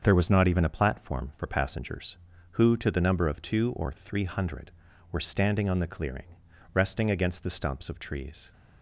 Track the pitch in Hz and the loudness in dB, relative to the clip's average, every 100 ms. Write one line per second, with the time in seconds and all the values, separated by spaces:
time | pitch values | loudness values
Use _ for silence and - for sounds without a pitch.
0 | 104 90 90 95 92 87 82 - 104 117 | 6 6 6 6 6 4 0 2 0 0
1 | - 65 62 - - - 67 - - - | -6 -6 -6 -8 -4 -2 -4 -6 -10 -10
2 | - - - - - - 117 117 110 90 | -12 -16 -20 -20 -10 2 4 4 0 2
3 | 90 90 82 71 - 110 120 - 73 - | 2 2 0 -2 -2 -2 -2 -2 -6 -8
4 | - 101 92 - 92 - - - - - | -6 -4 -4 -4 -4 -6 -14 -20 -20 -20
5 | - 85 - - 101 101 101 92 82 - | -8 -4 -2 0 2 2 0 0 -2 -4
6 | 73 65 - - - - - 92 95 - | -6 -6 -16 -20 -20 -20 -4 0 0 2
7 | 110 95 90 - 90 - 76 71 - 76 | 0 2 0 -2 -4 -4 -4 -4 -10 -10
8 | - 71 69 - - - - - | -8 -8 -8 -12 -16 -20 -20 -20